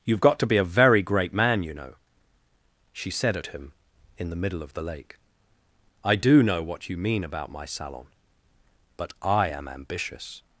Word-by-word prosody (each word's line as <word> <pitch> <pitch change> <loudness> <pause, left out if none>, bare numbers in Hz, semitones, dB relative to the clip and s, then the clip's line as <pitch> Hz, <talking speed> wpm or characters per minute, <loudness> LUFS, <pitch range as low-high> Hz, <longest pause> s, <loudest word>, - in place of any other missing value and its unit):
"You've 115 -2 0
got 145 +6 +5
to - - +1
be 110 - +4
a 100 - +4
very 110 +5 +6
great 95 -1 -1
man, 115 -1 +2
you 80 -1 -10
know," 65 -3 -15 1.0
she - - -8
said - - -1
at - - -8
him 70 0 -15 0.4
in 85 - -7
the 85 - -8
middle 90 -2 -5
of 75 -1 -17
the - - -8
lake. 80 -4 -11 0.9
"I 100 +1 +4
do 135 +8 +7
know 95 -8 +1
what 85 +2 -10
you 90 - -6
mean 105 +2 -2
about 80 - -9
my - - -12
salon, 65 -2 -10 0.9
but - - -9
I 100 +1 +2
am 70 -1 -10
ambitious." 65 +1 -9
90 Hz, 185 wpm, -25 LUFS, 75-105 Hz, 1.0 s, do